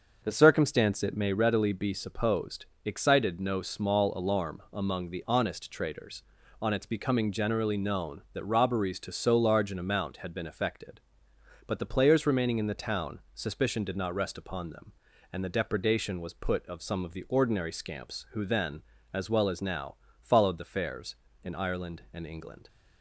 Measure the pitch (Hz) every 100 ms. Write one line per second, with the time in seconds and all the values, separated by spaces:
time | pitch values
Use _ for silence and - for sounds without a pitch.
0 | _ _ - - 156 156 147 127 107 -
1 | 98 104 101 98 113 113 104 95 104 95
2 | - - 117 92 - - - _ 110 -
3 | - 139 107 85 95 95 90 - 101 104
4 | 101 95 92 101 80 90 - 104 98 92
5 | 87 90 - 123 107 80 - - 85 73
6 | - - _ _ - - 110 101 - 110
7 | - 123 107 98 107 113 110 104 98 101
8 | 80 71 - 95 98 113 123 120 95 90
9 | - - 120 117 113 110 101 95 90 101
10 | 76 - 87 85 82 - 92 - - -
11 | _ _ _ _ - - - 107 - 135
12 | 135 156 147 131 123 113 104 104 - 101
13 | 73 - - - 110 - 127 113 98 95
14 | 90 90 92 - - 92 85 - - -
15 | _ _ _ 95 92 113 110 104 107 113
16 | - 90 85 - - 107 - 85 - 98
17 | 87 85 - 131 127 104 82 - - 71
18 | 60 - - 107 98 113 82 76 - -
19 | _ 98 92 110 101 87 98 85 71 -
20 | _ _ - 113 101 82 85 95 80 64
21 | - - _ _ 92 78 92 90 87 82
22 | - 82 80 80 - - - _ _ _